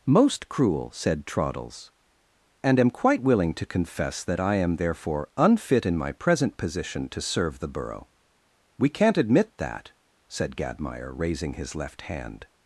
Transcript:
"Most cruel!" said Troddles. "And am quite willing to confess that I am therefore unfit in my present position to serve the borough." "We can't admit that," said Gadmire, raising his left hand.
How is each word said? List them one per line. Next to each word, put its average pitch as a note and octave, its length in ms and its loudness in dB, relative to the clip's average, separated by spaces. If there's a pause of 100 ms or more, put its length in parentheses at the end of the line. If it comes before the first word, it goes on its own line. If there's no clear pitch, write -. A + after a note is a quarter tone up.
"Most A3+ 440 4
cruel!" D2 420 0
said D#2+ 340 -2
Troddles. B1 640 -6 (720)
"And C3 160 4
am B2 120 6
quite C4+ 300 2
willing A2 360 4
to - 100 -6
confess D#2+ 600 -4
that F2 160 -2
I G2 160 0
am F2 220 2
therefore D#2+ 600 -4
unfit D#3 480 4
in F2 120 0
my C#2+ 140 -2
present D3+ 460 0
position E2 520 -6
to - 120 -8
serve D#2+ 380 -4
the D#2 80 -6
borough." A#1+ 400 -10 (720)
"We C3 100 2
can't G#3 280 2
admit C#3+ 400 4
that," A#1 340 -8 (360)
said D2 280 -6
Gadmire, B1+ 580 -6
raising D#2 400 -4
his - 220 -10
left D2 280 -8
hand. A#1 440 -10 (180)